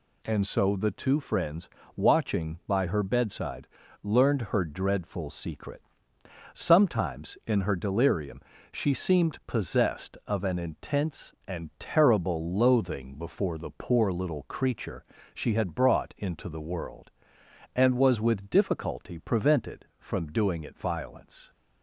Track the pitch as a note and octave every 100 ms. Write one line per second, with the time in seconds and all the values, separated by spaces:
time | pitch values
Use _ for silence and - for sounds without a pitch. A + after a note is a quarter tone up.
0 | _ _ - G#2+ F#2+ - G2 G2+ G#2 -
1 | C3 D3 - G2+ D2+ D#2 - - - -
2 | G#2 D#3 - F#2 D#2+ E2 - G2 F#2 G#2
3 | G2+ A#2+ A2+ - D#2 B1+ - - - -
4 | G#2 A2+ C#3 C#3+ A2+ G#2 E2+ D#2 F#2+ G2
5 | E2+ F#2 D2+ - E2+ D2+ - B1 _ _
6 | _ _ - - - - - E3+ G3+ A#2
7 | E2 C2 D#2 - - G#2 F#2+ F#2+ G2+ G2
8 | C3+ F2 C#2+ A#1+ - - - - D3 C3+
9 | - F#3 E3+ - - A#2 F#2 B2+ A2+ -
10 | - - - G2+ F#2+ F2+ E2+ - - C#3+
11 | D#3 - - _ - F2 E2 _ - D#3
12 | D3 G#2+ F2 E2 E2 F#2+ B2 B2 F2+ C#2+
13 | C2 C2+ E2 - F#2+ D#2+ D#2 _ - B2
14 | G#2 F2+ F2+ D#2 - - C3 A#2+ - B1+
15 | _ - - - A#2+ G#2+ F#2+ E2 B2+ F2
16 | B1+ - G2 E2 F2 D#2 D#2 F2 C#2 A1+
17 | - _ _ _ _ - - - C3 B2
18 | C3 A2+ A2+ G#2 G2 F3+ G3+ - F#2+ B1+
19 | - E2+ - A#2 C3 D3 F#2 A#1+ _ _
20 | - G#2 D#2+ D#2+ G#2 E2 D2 - F#2+ E2
21 | B1+ - - - - _ _ _